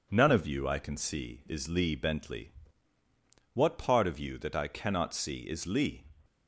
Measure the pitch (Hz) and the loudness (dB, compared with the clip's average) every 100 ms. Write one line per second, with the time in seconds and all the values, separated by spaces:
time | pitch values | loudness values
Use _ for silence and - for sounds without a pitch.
0 | _ 101 147 120 78 69 67 71 - 71 | _ 4 6 6 2 -2 0 -2 -4 -6
1 | - 78 60 57 - 78 71 87 87 71 | -4 -6 -6 -12 -8 -6 -2 0 2 0
2 | 80 78 - 58 - - - _ _ _ | -2 -2 -4 -10 -10 -20 -20 _ _ _
3 | _ _ _ _ _ 113 160 - - 123 | _ _ _ _ _ 2 2 2 4 4
4 | 95 76 69 64 76 78 73 - 107 92 | 4 0 -6 -6 -4 -2 -4 -4 -2 0
5 | 80 - - 65 - - 85 120 147 - | 0 -4 -6 -6 -6 -6 -2 0 -2 -4
6 | - - _ _ | -18 -20 _ _